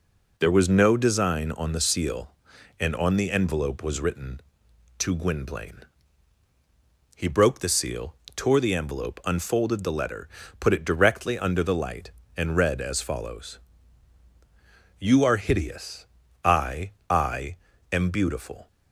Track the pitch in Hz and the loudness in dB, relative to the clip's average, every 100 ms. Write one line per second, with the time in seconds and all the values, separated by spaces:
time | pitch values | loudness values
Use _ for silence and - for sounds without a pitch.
0 | _ _ _ _ 80 95 90 95 104 120 | _ _ _ _ 4 4 6 6 6 6
1 | 123 107 95 80 78 - 80 80 - - | 2 2 0 0 -4 -4 -4 -2 -2 0
2 | 73 58 60 _ _ - - _ 82 - | -2 -4 -10 _ _ -20 -20 _ -4 0
3 | 87 98 98 95 90 78 71 67 78 71 | 2 2 0 0 0 0 -2 -2 -6 -2
4 | 80 - 65 65 _ _ _ _ _ _ | -4 -4 -12 -12 _ _ _ _ _ _
5 | - 87 87 78 65 58 55 - - _ | -2 0 -2 -4 -6 -10 -12 -18 -20 _
6 | _ _ _ _ _ _ _ _ _ _ | _ _ _ _ _ _ _ _ _ _
7 | _ - 90 78 107 131 90 - 62 58 | _ -6 -2 4 4 4 -2 -2 -2 -8
8 | 60 _ - - 127 139 120 90 73 69 | -10 _ -18 -4 2 2 2 -2 -4 -6
9 | 60 - - 87 - 117 113 113 92 78 | -8 -6 -4 -4 0 -2 0 -2 -4 -4
10 | 62 57 - - - - 110 87 82 82 | -6 -10 -16 -20 -20 -2 0 2 0 4
11 | 98 - 123 123 98 92 87 87 65 58 | 4 2 -6 -2 0 0 0 0 -2 -8
12 | - - _ - 82 82 82 64 64 67 | -16 -20 _ -6 -2 2 2 0 -6 -6
13 | - 64 58 57 - - _ _ _ _ | -6 -6 -8 -12 -16 -20 _ _ _ _
14 | _ _ _ _ _ _ _ _ _ _ | _ _ _ _ _ _ _ _ _ _
15 | 101 135 135 110 - 113 73 - - - | 4 6 6 2 2 0 -2 -10 -16 -18
16 | - _ _ _ 87 85 65 71 98 _ | -20 _ _ _ 2 2 0 -8 -10 _
17 | _ 85 71 64 69 - _ _ _ 90 | _ 0 0 -4 -10 -14 _ _ _ -2
18 | 90 101 95 - - - - _ _ | 0 0 -2 -2 -10 -18 -20 _ _